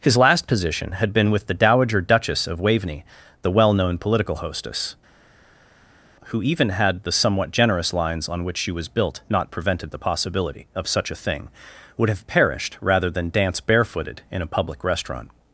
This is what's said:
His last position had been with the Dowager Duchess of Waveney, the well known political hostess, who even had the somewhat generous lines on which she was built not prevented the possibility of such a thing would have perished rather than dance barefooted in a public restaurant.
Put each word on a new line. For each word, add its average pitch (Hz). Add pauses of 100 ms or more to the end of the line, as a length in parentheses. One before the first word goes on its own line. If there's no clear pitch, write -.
His 120
last 139
position 92
had 101
been 107
with 104
the -
Dowager 110
Duchess 90
of 82
Waveney, 92 (380)
the 90
well 107
known 92
political 104
hostess, - (1300)
who 113
even 135
had 95
the 87
somewhat 95
generous 104
lines 82
on 87
which 90
she -
was 82
built 95
not 95
prevented 90
the -
possibility 87
of 90
such -
a -
thing 80 (460)
would 113
have 104
perished -
rather 92
than 85
dance 95
barefooted 110 (100)
in 92
a 80
public 78
restaurant. 76 (220)